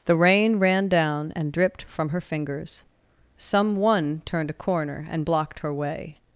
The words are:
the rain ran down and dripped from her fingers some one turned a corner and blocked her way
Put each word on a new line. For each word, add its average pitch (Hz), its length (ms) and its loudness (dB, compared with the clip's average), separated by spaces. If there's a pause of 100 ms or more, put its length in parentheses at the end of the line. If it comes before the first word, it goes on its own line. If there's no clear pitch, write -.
the 170 100 4
rain 202 420 4
ran 190 300 2
down 156 480 0
and 151 160 -2
dripped 180 380 -2
from 156 220 -4
her 175 100 -2
fingers 151 640 -6 (520)
some 208 400 2
one 175 480 2
turned 160 260 -2
a - 20 -8
corner 151 580 -4
and 160 160 -2
blocked 156 360 -2
her 147 120 -4
way 147 440 -6 (180)